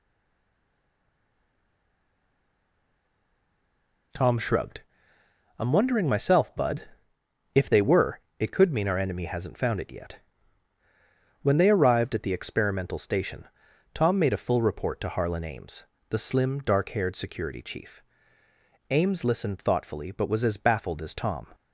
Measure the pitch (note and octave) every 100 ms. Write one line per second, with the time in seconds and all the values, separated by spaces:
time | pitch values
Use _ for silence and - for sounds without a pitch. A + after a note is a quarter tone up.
0 | _ _ _ _ _ _ _ _ _ _
1 | _ _ _ _ _ _ _ _ _ _
2 | _ _ _ _ _ _ _ _ _ _
3 | _ _ _ _ _ _ _ _ _ _
4 | _ - B2+ A#2+ - G#2+ A1 - _ _
5 | _ _ _ _ _ - A#2+ D#3 B3+ A#3+
6 | E3 G#2 - F3+ - - C#2 C3 - -
7 | _ _ _ _ _ C#3 - G#2+ G2+ E3+
8 | C#2+ - _ _ A2 - F#3 B2+ G2+ F#2
9 | F#2+ F2+ E2+ F2 F2 - B2 G2+ - A1+
10 | G1+ - _ _ _ _ _ _ _ _
11 | _ _ _ _ C#3 D3 F#3+ G3+ C3+ A#2+
12 | A#2+ A2 G2+ F#2 - - G#2 G2 F2+ E2
13 | - G2+ F#2 - - _ _ _ _ -
14 | D#3+ G3 D3+ G#2 - B2 A2+ - F2 -
15 | F2+ - F2 E2+ D#2+ B1 - - - _
16 | _ A2 - B2+ C3 C#3 C#3 G2 - A2
17 | F#2 - F#2+ - D#2+ B1 - - - -
18 | _ _ _ _ _ _ _ _ _ C#3+
19 | F#3 F#3 A#2+ A#2 G#2+ G2 - F2+ - D2+
20 | D#2+ - G2+ A2 A#2 G2+ - A2 G2 D#2
21 | D#2+ - A2+ D2 A1 - _